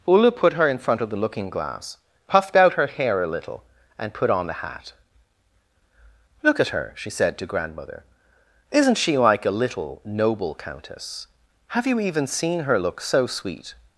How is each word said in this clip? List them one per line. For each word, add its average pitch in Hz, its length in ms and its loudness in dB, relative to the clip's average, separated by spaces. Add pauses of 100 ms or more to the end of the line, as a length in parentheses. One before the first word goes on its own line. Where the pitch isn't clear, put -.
Ulla 214 240 6
put 175 220 2
her 160 140 2
in 131 100 0
front 117 240 0
of 113 80 -2
the 110 60 -6
looking 101 340 -4
glass, 73 480 -8 (280)
puffed 190 300 2
out 185 180 8
her 151 120 0
hair 113 360 -2
a 85 60 -2
little 78 360 -8 (340)
and 110 160 -8
put 120 160 0
on 90 160 0
the 82 80 -8
hat."' - 400 -12 (1500)
Look 302 160 4
at - 100 2
her,' 71 280 -6
she - 140 -10
said 87 280 0
to 95 80 -6
Grandmother.' 80 580 -8 (680)
Isn't 269 260 4
she 151 220 0
like 110 260 6
a 101 60 2
little 98 540 -4
noble 104 500 -2
Countess? - 720 -14 (420)
Have 240 180 -2
you 247 140 0
even 156 260 0
seen 165 340 -2
her 135 180 2
look 87 240 -2
so 131 260 2
sweet - 480 -10 (220)